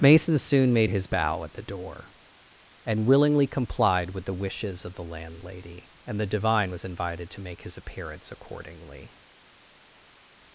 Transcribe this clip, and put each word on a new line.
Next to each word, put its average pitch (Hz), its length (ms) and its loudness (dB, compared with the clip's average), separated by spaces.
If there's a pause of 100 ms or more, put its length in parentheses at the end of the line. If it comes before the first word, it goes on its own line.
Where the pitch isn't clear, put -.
Mason 151 380 8
soon 131 340 4
made 110 160 4
his 95 200 0
bow 82 360 0
at 82 120 -12
the 98 60 -10
door, 92 520 -10 (720)
and 110 200 0
willingly 143 420 6
complied 95 640 0
with 92 160 -6
the 98 60 -4
wishes 95 520 -6
of 90 100 -10
the 90 80 -10
landlady; 87 880 -14 (160)
and 107 140 -4
the 107 40 0
divine 104 460 0
was 90 160 -8
invited 87 460 -6
to - 100 -10
make 90 220 -12
his - 160 -10
appearance 80 520 -10
accordingly. 82 840 -14 (1400)